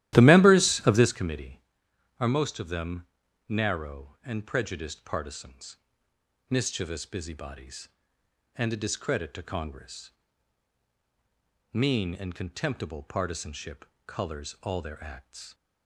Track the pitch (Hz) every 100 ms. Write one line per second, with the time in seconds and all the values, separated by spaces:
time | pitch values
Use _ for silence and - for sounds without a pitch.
0 | _ - 123 180 196 185 180 - - 107
1 | 117 - 87 73 67 65 _ _ _ _
2 | _ _ 120 143 147 - 87 87 85 90
3 | - _ _ _ - 107 107 85 76 69
4 | 69 - 135 110 104 131 107 85 78 -
5 | - 85 73 - 67 65 - - _ _
6 | _ _ _ _ _ 127 113 - 82 80
7 | - 98 80 76 71 69 65 - - _
8 | _ _ _ _ _ - 113 110 104 -
9 | - 120 80 - - 92 78 73 - -
10 | - _ _ _ _ _ _ _ _ _
11 | _ _ _ _ _ _ _ 110 139 123
12 | 90 87 92 - 92 - 156 123 82 78
13 | - 98 90 85 78 71 - 73 - _
14 | - - 90 76 78 - 104 90 78 76
15 | 80 67 _ - - - _ _